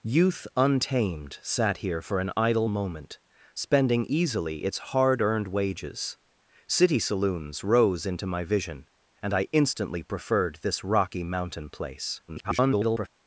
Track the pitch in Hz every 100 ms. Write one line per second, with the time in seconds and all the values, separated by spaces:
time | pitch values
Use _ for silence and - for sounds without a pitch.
0 | 110 139 185 - - - 139 135 - 135
1 | 101 78 73 - - - 110 95 98 82
2 | - 95 95 - 113 113 110 104 98 80
3 | 71 - _ _ - - - 139 131 120
4 | 113 151 170 107 80 78 95 - - 131
5 | 131 127 107 110 95 101 98 90 76 -
6 | - - _ _ _ _ - - 180 131
7 | - 98 98 87 76 76 98 120 110 90
8 | 98 90 95 87 85 104 90 71 - _
9 | _ _ 101 98 98 156 143 - 95 85
10 | 80 92 - 107 90 78 101 - 92 104
11 | 92 90 87 90 90 82 76 - 73 67
12 | - - - 78 - - 135 107 110 113
13 | 98 _